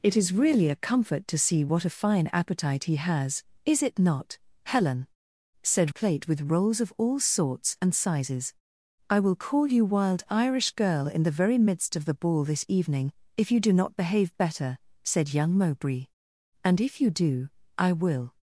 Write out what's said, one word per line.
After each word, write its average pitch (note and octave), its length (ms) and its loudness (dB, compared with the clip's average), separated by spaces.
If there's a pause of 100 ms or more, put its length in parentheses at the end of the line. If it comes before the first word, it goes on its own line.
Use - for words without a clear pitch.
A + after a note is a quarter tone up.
"It G#3 140 2
is F#3 160 2
really A#3 360 4
a C#3+ 60 0
comfort A3+ 520 -2
to D#3+ 100 -4
see D3+ 260 2
what E3 220 0
a F3 40 0
fine G3 440 0
appetite E3 520 -2
he D#3+ 100 0
has! C#3+ 480 -4 (240)
is D4+ 160 2
it - 160 -4
not, E3 400 0 (240)
Helen?" C3+ 420 0 (560)
said E3 320 0
Plate E3 380 -2
with D3 220 -2
rolls G3+ 300 2
of G#3+ 160 -2
all B3 240 -2
sorts - 640 -2
and F#3 120 2
sizes. C3+ 600 -2 (560)
"I G3+ 100 4
will G3 160 2
call D4 300 0
you B3 180 2
'Wild G3 460 0
Irish B3 400 0
Girl' D#3+ 380 0
in D#3+ 160 0
the D#3+ 120 0
very G#3 220 2
midst G#3 360 0
of D3+ 120 -4
the D#3 80 -2
ball D#3+ 300 0
this D3 260 -4
evening D3+ 420 0 (240)
if A3 160 0
you A#3+ 80 4
do G3+ 140 4
not F#3 240 2
behave F#3+ 400 0
better," D3+ 400 -2 (260)
said C#3+ 300 -2
young D#3+ 240 2
Mowbray. C#3 480 -2 (580)
"And F3+ 160 4
if C4 220 -2
you A#3+ 80 4
do, C#3 400 -2 (280)
I F3+ 140 2
will..." D#3+ 420 -2 (180)